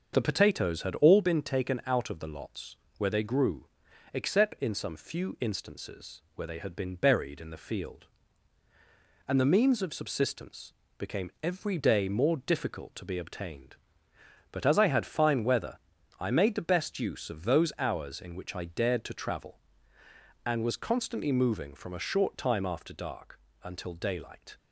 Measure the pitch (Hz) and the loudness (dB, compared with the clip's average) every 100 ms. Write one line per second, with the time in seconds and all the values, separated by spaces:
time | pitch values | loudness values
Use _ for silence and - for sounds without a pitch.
0 | _ - 120 - 208 196 92 82 95 - | _ 0 2 4 4 4 -2 0 -4 6
1 | 151 208 180 165 - 131 127 131 127 127 | 8 8 6 0 2 -2 0 -4 0 -2
2 | - 85 80 73 67 - - - _ _ | -2 -6 -6 -8 -10 -12 -16 -18 _ _
3 | 98 107 107 131 123 73 - _ _ - | 0 0 0 2 2 0 -12 _ _ -20
4 | - 135 - 190 208 - 123 104 95 80 | -8 -6 0 2 2 2 -4 -2 -6 -8
5 | - 170 190 - 110 95 - 73 - - | -6 -4 -4 -4 -4 -4 -8 -14 -14 -14
6 | - - _ - 82 82 98 90 92 90 | -16 -20 _ -10 -8 -6 -8 -6 -6 2
7 | 139 107 69 73 80 80 - 107 76 60 | 4 4 0 -10 -12 -12 -6 -4 -4 -12
8 | - _ _ _ _ _ _ _ _ _ | -20 _ _ _ _ _ _ _ _ _
9 | _ _ - 135 131 185 269 240 180 - | _ _ 0 4 6 6 6 2 -2 -6
10 | - - - - - - - _ _ _ | -8 -2 -2 -2 -14 -16 -20 _ _ _
11 | 101 101 90 _ 170 185 208 180 127 107 | -6 -4 -6 _ -6 -4 -4 2 4 4
12 | 98 104 147 156 - 170 117 - 73 - | 4 2 2 2 0 0 0 -6 -10 -10
13 | 90 90 80 - 92 71 67 - _ _ | -6 -4 -6 -8 -8 -8 -16 -20 _ _
14 | _ _ - - _ 90 131 165 202 135 | _ _ -20 -20 _ 0 2 4 4 2
15 | - - 156 135 110 123 - - _ _ | 0 2 4 4 2 0 0 -12 _ _
16 | _ _ 95 131 220 202 170 175 - - | _ _ 0 4 4 2 0 0 0 -4
17 | 110 69 - 78 92 143 165 - 127 87 | -4 -4 -10 -6 2 4 4 0 -2 -2
18 | 71 - 87 87 - 92 87 - 117 123 | -4 -10 -10 -10 -8 -6 -6 0 2 2
19 | - - - 85 - - _ _ _ _ | -2 -8 -6 -6 -8 -20 _ _ _ _
20 | - - - _ 120 117 117 - - 240 | -20 -20 -20 _ -4 0 -2 -2 -2 -2
21 | - - - 127 127 92 71 69 90 87 | -2 -4 0 2 2 0 -6 -10 -8 -6
22 | - 196 196 - 127 107 95 85 - - | -2 0 0 0 0 0 0 -4 -8 -8
23 | 85 62 - - _ _ 90 90 92 85 | -8 -8 -16 -20 _ _ -12 -10 -10 -6
24 | 104 90 71 80 - - _ | -4 -4 -8 -18 -20 -20 _